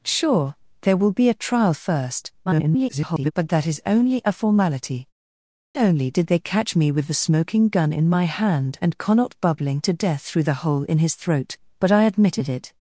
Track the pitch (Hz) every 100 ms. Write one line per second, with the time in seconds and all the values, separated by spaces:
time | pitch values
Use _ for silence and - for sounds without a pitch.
0 | - - 330 214 139 - - - 196 185
1 | 202 190 247 220 - 240 208 156 - 156
2 | 127 - - _ 190 156 143 254 262 139
3 | 156 160 139 185 160 160 156 151 - 214
4 | 247 254 214 - 214 208 180 135 - 127
5 | 131 _ _ _ _ _ _ 285 214 156
6 | 131 180 165 175 - 208 220 170 151 143
7 | 147 151 - 160 165 220 220 190 156 151
8 | 165 175 175 156 214 151 135 - 175 -
9 | - 220 247 - 175 156 143 139 - 170
10 | 190 143 - 170 151 139 165 143 143 160
11 | 165 - - 151 123 - - _ 185 208
12 | 220 208 202 - 139 127 - _ _